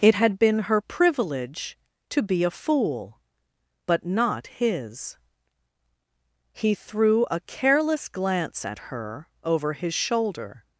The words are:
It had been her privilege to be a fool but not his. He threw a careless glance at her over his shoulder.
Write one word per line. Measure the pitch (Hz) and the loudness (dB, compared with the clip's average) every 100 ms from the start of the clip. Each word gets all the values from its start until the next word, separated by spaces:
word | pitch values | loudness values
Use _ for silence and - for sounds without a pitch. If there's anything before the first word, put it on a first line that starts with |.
It | 208 | 6
had | 196 226 190 | 6 2 4
been | 220 220 | 2 2
her | 196 214 | 0 -2
privilege | - - 349 285 185 135 127 151 - - _ _ _ | -2 2 2 4 -2 -4 -6 -8 -12 -14 _ _ _
to | - | -2
be | 202 180 | 0 0
a | 175 | 0
fool | - - 302 196 123 98 - _ _ _ _ _ _ - | -2 0 2 2 -2 -8 -16 _ _ _ _ _ _ 0
but | 170 | 0
not | 175 196 233 117 - | 0 0 0 -2 -10
his. | - 233 170 113 113 - - _ _ _ _ _ _ _ _ _ _ _ _ _ | -2 -2 -2 -6 -12 -16 -16 _ _ _ _ _ _ _ _ _ _ _ _ _
He | - 214 | -2 0
threw | 208 - 214 220 220 240 | 0 -4 2 4 4 2
a | 165 | -2
careless | - - 262 294 311 311 - | -6 -2 2 2 2 -2 -4
glance | 190 190 185 165 - 101 | -6 -2 -2 -2 -6 -8
at | 104 - | -10 -10
her | 123 107 117 - _ | -10 -8 -10 -16 _
over | 160 160 151 | -2 0 0
his | 147 170 | -4 -4
shoulder. | - - 233 220 151 104 117 _ | -4 -2 0 -2 -4 -10 -14 _